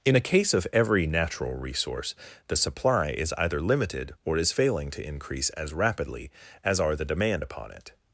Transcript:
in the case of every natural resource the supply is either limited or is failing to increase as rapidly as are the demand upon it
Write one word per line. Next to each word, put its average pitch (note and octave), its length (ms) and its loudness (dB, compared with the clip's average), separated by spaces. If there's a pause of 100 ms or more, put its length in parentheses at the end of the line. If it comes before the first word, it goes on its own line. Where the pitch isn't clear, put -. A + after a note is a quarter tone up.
in C3 120 6
the B2+ 80 8
case G3 320 4
of F#2 180 2
every A2 360 4
natural D#2 480 -2
resource B1+ 600 -6 (320)
the - 80 -2
supply G#2+ 540 2
is C#2 280 -2
either D#2+ 240 0
limited F#2 540 0 (100)
or D#2+ 120 0
is E2+ 160 2
failing F2+ 400 0
to - 120 -8
increase C#2+ 480 -6
as D#2 220 -8
rapidly D2+ 560 -2 (340)
as G2 160 2
are D#2 160 2
the D#2 80 -6
demand E2+ 400 0
upon G#1+ 300 -10
it - 220 -18 (200)